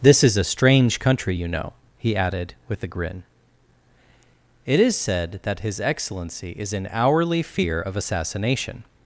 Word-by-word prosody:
"This 140 +2 +9
is 125 -6 +7
a 100 - +3
strange 130 - +5
country, 130 -8 +1
you 85 -1 -4
know," 80 -1 -5 0.2
he 115 -2 -1
added, 90 -2 -2
with - - -7
a - - -4
grin. 90 +1 -7 1.4
"It 130 +7 +3
is 230 0 +5
said 90 +1 -3
that 100 -3 -3
his 105 0 -5
Excellency 85 -1 -4
is 105 +3 -7
in 95 -2 -4
hourly 165 +8 +2
fear 85 - -2
of 95 +3 -6
assassination." 105 +7 -3
100 Hz, 160 wpm, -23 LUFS, 90-130 Hz, 1.4 s, This